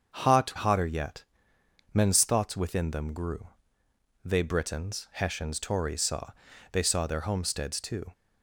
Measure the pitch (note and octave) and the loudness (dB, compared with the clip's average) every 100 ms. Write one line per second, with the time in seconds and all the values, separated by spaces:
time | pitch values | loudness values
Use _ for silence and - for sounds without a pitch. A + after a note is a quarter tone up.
0 | _ - C3 C3 C3 - G#2+ G2 E2+ D#2+ | _ 0 6 6 4 -2 2 2 2 -2
1 | C#2+ - _ _ _ _ _ _ _ G#2 | -6 -10 _ _ _ _ _ _ _ 2
2 | G#2 F#2 - A#2 G#2 G2 F2 F#2 E2+ D#2 | 4 4 4 2 0 -4 -2 0 -2 -2
3 | D2+ D#2 F2 D#2 - _ _ _ _ _ | -4 -4 -6 -6 -10 _ _ _ _ _
4 | _ _ F#2 F#2 E2 E2+ - D#2+ F#2 - | _ _ 0 2 4 0 0 -6 -6 -8
5 | - - F#2 - D#2 D#2 - G2+ D#2 D2+ | -10 -4 -4 -2 -6 -6 -2 -2 -2 -2
6 | - D#2+ - - - - - F#2 F2 F2+ | -2 -4 -8 -16 -20 -20 -4 0 2 2
7 | E2 D#2 G#2 F#2+ F2 - C#2 - - G#2+ | 0 -2 -2 -2 -2 -4 -4 -6 -6 -8
8 | F#2 - _ _ | -8 -16 _ _